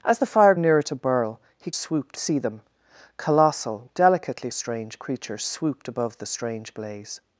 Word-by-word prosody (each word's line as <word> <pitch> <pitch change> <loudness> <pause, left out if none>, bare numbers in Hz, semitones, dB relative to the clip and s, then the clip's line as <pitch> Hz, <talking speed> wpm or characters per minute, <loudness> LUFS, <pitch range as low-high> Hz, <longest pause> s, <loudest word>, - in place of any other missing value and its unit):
As 230 - +3
the 270 - +1
fire 205 -5 +7
nearer 160 -3 +5
to 150 - -5
Burl, 125 -4 -1 0.2
he 175 - -8
swooped 150 -5 -4
see 150 -4 0
them. 110 -3 -6 0.6
Colossal, 150 -7 +2
delicately 180 -9 +3
strange 115 -2 -6
creatures 110 -6 -6
swooped 150 -5 -4
above 120 -2 -5
the 105 - -12
strange 115 0 -6
blaze. 105 -1 -11
125 Hz, 155 wpm, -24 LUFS, 110-155 Hz, 0.6 s, fire